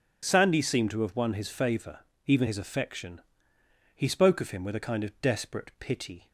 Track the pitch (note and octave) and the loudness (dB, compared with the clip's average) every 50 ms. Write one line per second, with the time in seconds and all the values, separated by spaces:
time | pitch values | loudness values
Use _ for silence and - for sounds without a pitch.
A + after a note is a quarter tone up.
0 | _ _ _ _ - - - F#3 G3 G3 D#3+ D#3 C#3 - - B2+ A2+ G2+ G#2+ A2 | _ _ _ _ -2 4 6 6 6 6 4 2 2 2 2 2 2 2 0 -2
1 | A2 G2 - B2 A#2+ A#2 G2+ G#2 G#2 - - - C3+ B2 A#2 A2 - - D2+ - | -4 -2 -2 -2 -2 -2 -2 -4 -6 -8 -4 -2 0 0 0 -2 -4 -10 -18 -18
2 | _ _ _ _ _ - C#3 C3 B2+ A2+ G#2 G2+ F#2 - - C#3 A#2+ - - - | _ _ _ _ _ 2 4 4 4 0 -2 -6 -8 -6 -6 -6 -6 -6 -8 -12
3 | - F2+ F2 E2 _ _ _ _ _ _ _ _ _ _ _ _ _ _ _ _ | -12 -12 -14 -16 _ _ _ _ _ _ _ _ _ _ _ _ _ _ _ _
4 | C#3 C3+ - - F#3+ F#3+ F3+ - A#2 - - F#2+ F#2 G2+ G2+ G#2+ - - A#2 G#2+ | -4 -4 2 4 6 4 6 2 -4 -8 -6 -6 -6 -4 -6 -6 -4 -4 -4 -4
5 | G#2+ G2 _ _ - C3+ A2 - - _ - G#2+ - - _ _ - - B2+ - | -4 -6 _ _ 0 0 0 0 -6 _ -10 -10 -10 -12 _ _ -6 -6 -6 -6
6 | - - F2+ F2 _ _ | -6 -14 -14 -18 _ _